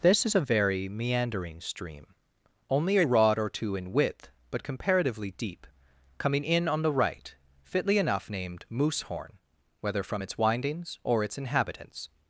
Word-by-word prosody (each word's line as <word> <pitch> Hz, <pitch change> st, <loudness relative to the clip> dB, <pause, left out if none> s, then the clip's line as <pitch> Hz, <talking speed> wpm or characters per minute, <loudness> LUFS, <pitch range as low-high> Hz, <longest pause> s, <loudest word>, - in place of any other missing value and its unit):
This 190 Hz, +6 st, +7 dB
is 225 Hz, -, +2 dB
a 195 Hz, -, +5 dB
very 100 Hz, -, +2 dB
meandering 110 Hz, -6 st, -2 dB
stream, 80 Hz, -4 st, -8 dB, 0.6 s
only 160 Hz, +9 st, +2 dB
a 180 Hz, -4 st, +6 dB
rod 110 Hz, -4 st, +6 dB
or 110 Hz, -1 st, 0 dB
two 105 Hz, -3 st, -3 dB
in 90 Hz, -1 st, -7 dB
width, -, -, +1 dB, 0.2 s
but -, -, -4 dB
comparatively 130 Hz, -, 0 dB
deep, -, -, -8 dB, 0.5 s
coming 140 Hz, +1 st, 0 dB
in 170 Hz, +1 st, +3 dB
on 155 Hz, +1 st, 0 dB
the 155 Hz, -, +3 dB
right, 130 Hz, -, -1 dB, 0.3 s
fitly 200 Hz, +3 st, +2 dB
enough 105 Hz, -, 0 dB
named 90 Hz, -3 st, -6 dB
Moosehorn, 145 Hz, +6 st, -2 dB, 0.4 s
whether 105 Hz, -2 st, -2 dB
from 105 Hz, -1 st, -4 dB
its 95 Hz, 0 st, -7 dB
windings 140 Hz, +10 st, 0 dB
or 115 Hz, -3 st, +2 dB
its 105 Hz, +6 st, -6 dB
inhabitants. 130 Hz, -, -3 dB
120 Hz, 155 wpm, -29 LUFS, 100-155 Hz, 0.6 s, This